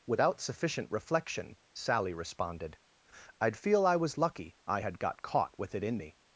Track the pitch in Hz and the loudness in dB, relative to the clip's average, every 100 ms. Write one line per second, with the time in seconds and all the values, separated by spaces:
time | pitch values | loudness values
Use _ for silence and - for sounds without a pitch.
0 | - 113 151 - - - 165 139 - 107 | 0 4 4 2 -6 -2 -2 -2 -4 -4
1 | - 165 - - 87 - _ - - 117 | 0 0 0 -8 -8 -16 _ -6 0 2
2 | 95 82 85 - 87 85 82 - _ _ | 0 -4 -8 -4 -4 -4 -10 -12 _ _
3 | _ - - _ 113 110 202 208 190 175 | _ -20 -20 _ 0 0 2 4 6 4
4 | 160 - 165 - 82 _ - 101 104 90 | 2 2 0 0 -12 _ -2 0 -2 -2
5 | 90 - - 139 76 - 98 101 104 117 | -4 -4 0 0 0 -4 -6 -2 -2 -4
6 | 78 _ _ | -8 _ _